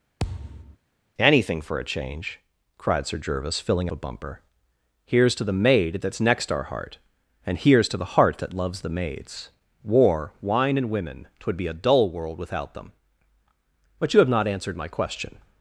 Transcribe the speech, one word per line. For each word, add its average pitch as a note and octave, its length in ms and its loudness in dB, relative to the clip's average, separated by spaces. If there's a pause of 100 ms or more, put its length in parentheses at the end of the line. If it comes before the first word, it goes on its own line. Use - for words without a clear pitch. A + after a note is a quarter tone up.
(1200)
'Anything A2 420 4
for D2 180 -8
a B1+ 60 -8
change,' C#2+ 540 -8 (380)
cried D2+ 300 -2
Sir E2+ 100 -8
Gervas, D2 420 -6
filling F2+ 320 0
a E2 40 -6
bumper. C#2 460 -12 (640)
'Here's B2 300 4
to A#2 100 -6
the G2 80 -2
maid F#2+ 480 4
that's - 180 -6
next A2+ 320 2
our C#2+ 120 -2
heart, - 360 -10 (460)
and F2+ 120 -2
here's B2+ 320 6
to - 80 -6
the G2 220 0
heart G2+ 200 4
that - 140 -8
loves F#2 280 -4
the F#2 80 -6
maids! E2 640 -8 (320)
War, G#2 580 2
wine, B2 360 0
and B2+ 120 -2
women, D#2 400 -6 (100)
'twould G#2 160 -4
be F2 120 -4
a D#2+ 60 -4
dull A2 360 4
world D#2+ 280 -8
without E2 360 -8
them. - 180 -16 (1080)
But D#3 140 -2
you A3 60 8
have D3 100 6
not A2 180 2
answered G2 300 -4
my D#2+ 120 -8
question. - 500 -6 (220)